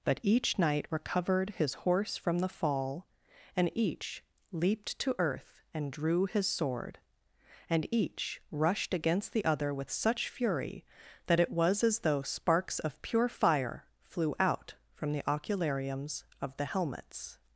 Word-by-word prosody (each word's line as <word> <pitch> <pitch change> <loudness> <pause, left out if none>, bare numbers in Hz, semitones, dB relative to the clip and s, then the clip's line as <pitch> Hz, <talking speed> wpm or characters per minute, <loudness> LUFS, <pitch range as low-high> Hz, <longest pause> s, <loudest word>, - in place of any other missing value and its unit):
But - - +1
each 230 +4 +3
knight 150 -5 +2
recovered 185 +5 0
his 155 -8 0
horse 185 +3 +1
from 175 -1 0
the 185 +1 0
fall 140 -2 -2 0.5
and 180 -2 +3
each 230 - -2 0.3
leaped 190 +5 0
to 260 -2 +1
earth 160 -7 -2
and 150 -3 -3
drew 160 +6 +1
his 195 0 +1
sword, 140 -10 -1 0.7
and 165 -2 +2
each 230 -2 -1
rushed 160 +7 +1
against 170 +3 +1
the 220 - 0
other 150 -2 +1
with 135 0 -6
such 230 +2 +2
fury 245 -2 -2 0.4
that 170 -1 +5
it 175 - +3
was 175 +6 +3
as 230 -1 +4
though 145 -3 +2
sparks 165 +5 +2
of 155 -4 -5
pure 235 +1 +2
fire 145 - +1
flew 160 -4 -2
out - - +1 0.2
from 150 - -3
the 145 - -2
oculariums 145 -4 -1 0.2
of 135 - -6
the 145 - -1
helmets. 155 -2 -4
170 Hz, 150 wpm, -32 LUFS, 150-195 Hz, 0.7 s, that